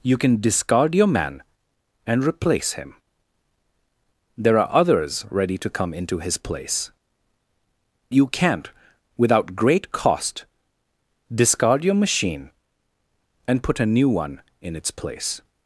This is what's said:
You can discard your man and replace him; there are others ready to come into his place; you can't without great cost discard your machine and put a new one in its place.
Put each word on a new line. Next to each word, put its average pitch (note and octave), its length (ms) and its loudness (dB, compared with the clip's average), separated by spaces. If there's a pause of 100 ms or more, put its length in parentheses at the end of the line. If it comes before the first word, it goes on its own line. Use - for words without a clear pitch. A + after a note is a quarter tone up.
You B2+ 140 2
can A#2+ 240 2
discard A#2+ 540 2
your G#3 120 4
man D2+ 360 -2 (640)
and A#2+ 180 0
replace D#3 480 -2
him; - 220 -14 (1400)
there A2 200 4
are G#2+ 140 2
others B2 580 2
ready F#2+ 300 -2
to - 100 -6
come F2 240 -4
into F2 240 -6
his E2+ 200 -6
place; - 540 -8 (1200)
you C3+ 140 6
can't C3 420 0 (480)
without A2 380 4
great C#3+ 360 0
cost - 540 -2 (880)
discard A#2+ 500 2
your G3 120 2
machine E2+ 560 -2 (960)
and B2 160 0
put - 160 -2
a A#2 60 0
new B2 240 2
one D2+ 320 -4 (200)
in E2+ 140 -10
its - 160 -8
place. - 500 -10 (240)